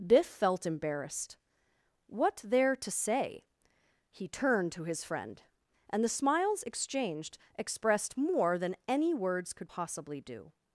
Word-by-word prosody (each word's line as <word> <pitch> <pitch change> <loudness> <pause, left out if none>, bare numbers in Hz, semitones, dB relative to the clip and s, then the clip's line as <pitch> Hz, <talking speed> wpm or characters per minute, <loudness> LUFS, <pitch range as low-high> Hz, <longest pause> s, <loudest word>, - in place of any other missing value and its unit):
Biff 255 - +8
felt 185 - 0
embarrassed. 150 -3 -4 0.7
What 390 +1 +1
there 260 +5 +4
to 220 -5 -7
say? 220 +7 0 0.6
He 190 - -10
turned 225 -8 +2
to 170 - -9
his 165 -1 -4
friend, - - -7 0.5
and 205 +3 +1
the 230 - +3
smiles 335 - +2
exchanged 165 - -3 0.2
expressed 215 +1 +1
more 270 - +3
than 180 +1 -3
any 300 +7 +3
words 180 - -2
could 190 -4 -14
possibly 160 -5 -7
do. 130 +5 -14
205 Hz, 135 wpm, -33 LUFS, 170-265 Hz, 0.7 s, Biff